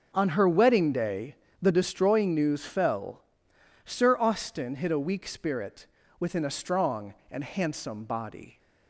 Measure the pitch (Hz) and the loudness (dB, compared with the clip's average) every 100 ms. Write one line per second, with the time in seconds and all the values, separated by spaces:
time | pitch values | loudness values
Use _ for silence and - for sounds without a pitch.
0 | _ 190 196 160 190 170 247 233 156 127 | _ 0 0 4 4 6 6 6 2 0
1 | 110 98 123 - _ _ 190 175 185 - | -2 -4 -8 -14 _ _ 2 2 0 0
2 | 185 220 196 156 147 147 - 196 170 104 | 2 4 2 2 0 -2 -4 0 0 0
3 | 98 113 _ _ _ _ _ _ - - | -6 -14 _ _ _ _ _ _ -16 2
4 | 247 247 226 202 - - 123 135 175 151 | 4 4 2 0 -8 -8 -6 -4 -2 -2
5 | 147 196 - - 165 131 101 - - _ | -2 -4 -6 -8 -6 -4 -6 -12 -20 _
6 | _ _ 170 175 143 - - 180 160 110 | _ _ -4 -2 -2 -4 -2 0 0 -2
7 | 101 - _ 139 135 190 165 147 135 107 | -10 -18 _ -10 -6 -4 -4 -4 -10 -10
8 | 110 117 110 - 90 _ _ _ | -6 -6 -6 -12 -18 _ _ _